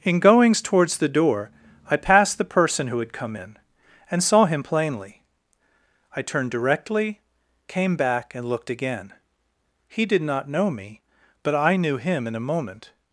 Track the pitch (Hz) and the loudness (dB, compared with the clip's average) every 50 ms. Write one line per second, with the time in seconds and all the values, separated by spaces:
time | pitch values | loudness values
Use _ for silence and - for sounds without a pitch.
0 | _ 196 175 175 - 196 220 240 240 233 214 - - - 208 185 175 170 - - | _ 0 0 6 6 6 8 8 6 4 2 0 -2 0 2 2 2 2 0 -2
1 | 160 143 139 151 165 156 110 104 104 - _ _ _ - - _ _ - 151 147 | -2 0 2 2 2 2 0 -2 -6 -10 _ _ _ -20 -20 _ _ -2 -2 -2
2 | - - 190 202 202 - - - 196 - - 180 170 156 - - 139 123 120 120 | 4 4 6 6 6 2 -2 -6 -6 0 2 2 2 2 0 -4 -4 -4 -4 -6
3 | 117 113 - - 131 113 110 104 92 107 110 _ _ _ _ _ _ _ _ _ | -6 -8 -8 -10 -10 -10 -10 -12 -14 -16 -20 _ _ _ _ _ _ _ _ _
4 | _ _ 180 175 175 - 214 214 220 156 160 143 131 - 165 156 160 156 135 107 | _ _ -4 -2 0 4 6 6 6 4 2 -4 -4 -2 -2 -2 -2 -2 -6 -8
5 | 95 101 - _ _ _ _ _ _ _ _ _ _ _ _ _ _ _ _ _ | -12 -16 -20 _ _ _ _ _ _ _ _ _ _ _ _ _ _ _ _ _
6 | _ _ - 139 127 - - 147 131 120 123 120 120 131 147 156 _ - 220 214 | _ _ -10 -10 -10 -4 -4 -4 -4 -4 -4 -2 0 0 0 0 _ -4 -4 -4
7 | 214 214 208 _ _ _ _ _ _ _ _ _ _ - - 185 185 190 175 147 | -4 -4 -8 _ _ _ _ _ _ _ _ _ _ -8 -4 -2 -2 0 0 0
8 | 139 127 123 120 120 _ - 123 120 120 123 117 _ - 120 - 135 131 123 101 | 0 0 0 -2 -4 _ -12 -10 -6 -4 -6 -6 _ -8 -8 -6 -6 -6 -6 -8
9 | 95 98 - _ _ _ _ _ _ _ _ _ _ _ _ _ _ _ - - | -12 -16 -20 _ _ _ _ _ _ _ _ _ _ _ _ _ _ _ -6 -6
10 | 220 196 214 180 156 151 139 135 - 143 143 165 202 202 143 104 95 - 107 _ | -2 0 0 0 0 -2 -4 -6 -6 -4 -2 -2 -2 -2 -4 -6 -12 -16 -20 _
11 | _ _ _ _ _ _ _ _ _ 147 147 143 147 165 190 190 175 151 139 120 | _ _ _ _ _ _ _ _ _ -2 -2 2 2 2 2 2 0 -2 -2 -2
12 | 113 180 180 143 117 113 113 113 117 131 160 170 139 95 95 110 - - _ _ | -2 -4 -4 -2 -4 -6 -6 -6 -6 -4 -4 -6 -6 -8 -12 -16 -20 -20 _ _
13 | _ _ | _ _